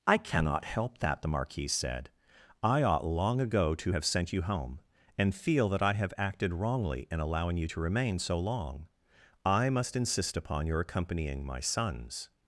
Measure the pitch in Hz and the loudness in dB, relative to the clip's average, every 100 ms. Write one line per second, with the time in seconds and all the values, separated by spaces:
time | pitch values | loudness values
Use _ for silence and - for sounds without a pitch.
0 | - 214 - 85 78 73 - 110 117 - | 4 2 2 2 2 0 -2 -4 -4 -2
1 | 78 69 82 73 65 - 71 - 65 64 | -2 0 0 -2 -2 -6 -4 -2 -4 -6
2 | 67 _ _ - - _ 110 139 127 78 | -10 _ _ -20 -20 _ 2 4 4 2
3 | 80 82 98 127 123 107 80 80 92 80 | 2 2 2 2 2 4 4 2 0 0
4 | - 90 87 95 85 95 64 67 _ _ | 2 0 0 -2 -2 -2 -4 -10 _ _
5 | _ - 98 - - 151 104 98 98 101 | _ 0 2 2 2 4 4 4 2 2
6 | 98 - 98 - 98 85 110 127 92 65 | -2 -2 -4 0 -2 0 -2 0 0 -2
7 | - 82 78 82 87 87 80 - 82 110 | -2 -2 0 0 0 0 -2 -2 0 0
8 | 127 87 - 87 95 123 73 69 80 _ | 0 -2 -2 -2 -2 -4 -6 -10 -16 _
9 | _ _ - _ 95 98 131 127 123 127 | _ _ -20 _ 2 4 4 2 0 -2
10 | 117 - 90 - - 76 80 80 85 92 | 0 0 -2 -4 -4 -2 0 0 0 -2
11 | 82 85 76 69 69 64 - - 113 62 | -2 -2 -2 -4 -6 -6 -4 -2 -2 -4
12 | 58 - - _ | -10 -12 -14 _